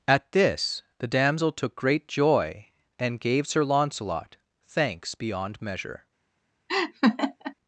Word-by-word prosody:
At 140 0 +4
this 190 0 +3 0.2
the - - -5
damsel 140 +6 +3
took 130 -5 -5
great 145 +4 +1
joy 145 -7 +2 0.3
and 120 -1 -2
gave 125 +6 +1
Sir 155 0 +2
Launcelot 145 +1 -1 0.3
thanks 85 - -2
beyond 105 -1 -6
measure. - - -8
135 Hz, 110 wpm, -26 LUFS, 120-145 Hz, 0.3 s, At